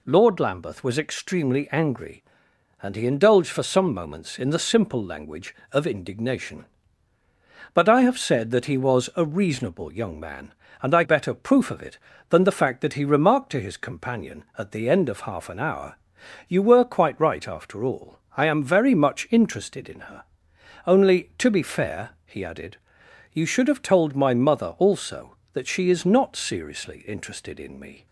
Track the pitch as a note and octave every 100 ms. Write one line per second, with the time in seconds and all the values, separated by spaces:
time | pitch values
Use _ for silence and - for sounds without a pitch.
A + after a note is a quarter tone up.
0 | - D#3+ A#3 F3 B2 F#2 D#2 - C3 B2
1 | D3+ - - F3+ C#3 C3+ C#3+ C#3+ D#3+ A#2
2 | D2+ - _ _ _ _ _ _ G2+ G#2
3 | A#2+ C#3 G3+ G3+ E3 - C3 G3 F#3 F#2
4 | E2 D2+ - - C3 D#3+ - A3+ G3+ B2+
5 | F#2+ D2+ D2+ D#2 - - _ C#3 D#3 G2+
6 | F2 G2+ A#2+ B2 - D2 - _ _ _
7 | _ _ _ _ _ - - - F3 B3
8 | B3 B3+ - B2+ A2+ B2 D3 C3+ C3 B2+
9 | B2+ - D#3+ E3 F#3+ B2+ A2+ F2 D#2 F2
10 | G#2+ D#2 E2 C#2 C#2+ _ _ - C3 E3+
11 | E3 D3+ C3 A#2 - C4+ - D#2+ - -
12 | _ - _ E3+ F#3 - C#3+ B2 D3 D3
13 | C#3+ D3 F3 C4+ C4 C#3 F#2+ - - E2+
14 | B2+ A#2+ C#2 D2 - - G#2 A2 A#2 F#3
15 | D3 G2+ - F2+ - F2+ D3 D2 C#2+ -
16 | _ _ - - _ F3+ G3+ A#3+ B3 -
17 | D#3+ B2 D#3 E2 A#2 D#2+ - G2+ B2+ G2
18 | - _ _ - D#3 D3+ C3 F#3 C4 F#3
19 | C#3+ - - A#3 A3 - - C3+ - -
20 | - - - _ _ _ - - - F#3+
21 | F#3+ F#3 - - B3 G3+ C#3 - G2+ D#2+
22 | A#2 _ _ G#2+ F2 E2 D#2+ - _ _
23 | _ - _ D#3 D#3+ - C4 C#4 - F#3+
24 | D#3 C3+ C3+ A#2+ C#3+ C#3+ F2+ - G3 F#3
25 | - C2 - _ _ C#3 B2+ - F3+ F3
26 | F3+ A#3+ C4 - - G2+ D2+ C#2+ - -
27 | - G#2 - - - D2+ C#2 C#2 C#2+ C#2+
28 | _